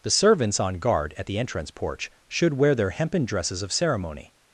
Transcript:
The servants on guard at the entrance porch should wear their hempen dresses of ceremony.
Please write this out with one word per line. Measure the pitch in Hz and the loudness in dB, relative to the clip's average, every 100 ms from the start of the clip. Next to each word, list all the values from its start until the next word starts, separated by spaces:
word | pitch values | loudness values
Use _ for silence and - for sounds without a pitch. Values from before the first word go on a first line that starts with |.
The | 110 | 0
servants | - 202 196 110 - | 4 4 4 2 0
on | 98 92 | -2 0
guard | 123 90 76 | 2 2 0
at | - - | -6 -6
the | 101 | -4
entrance | 104 92 78 | -4 -6 -8
porch | - 87 67 - _ _ | -6 -6 -6 -12 _ _
should | - 170 | 0 0
wear | 135 143 | 4 4
their | 127 98 | 4 0
hempen | - 160 185 117 | 0 -2 0 0
dresses | 98 85 90 | -2 -2 -6
of | 98 | -4
ceremony. | - 165 113 85 71 - _ _ | -2 0 -2 -4 -10 -16 _ _